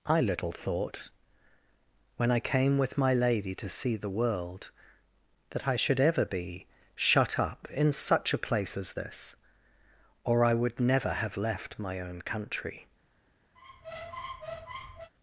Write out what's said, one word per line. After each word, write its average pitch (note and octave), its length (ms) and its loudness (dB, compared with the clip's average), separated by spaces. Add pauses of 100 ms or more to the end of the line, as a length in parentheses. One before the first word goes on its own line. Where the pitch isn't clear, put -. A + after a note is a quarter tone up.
I E3 120 6
little F#2 320 2
thought, - 600 -4 (1040)
when A#2+ 140 4
I A#2+ 80 4
came C3+ 400 2
with C3+ 180 0
my C3 160 4
lady A#2+ 420 2
to G2 140 -6
see A#2+ 260 0
the G#2 140 -4
world, F#2+ 640 -2 (800)
that - 160 -2
I C3 80 2
should B2 240 0
ever C3+ 260 4
be F2+ 400 -6 (300)
shut - 420 2
up F2 320 -4
in D3 240 2
such - 400 2
a C3+ 60 0
place G#2 380 0
as G2 160 -2
this, - 440 -8 (880)
or A#2+ 220 4
I A#2 80 6
would A#2 260 0
never B2 340 2
have G#2 220 -2
left A2 440 -4
my F#2+ 200 -4
own F2+ 220 -8
country! - 680 -6 (2250)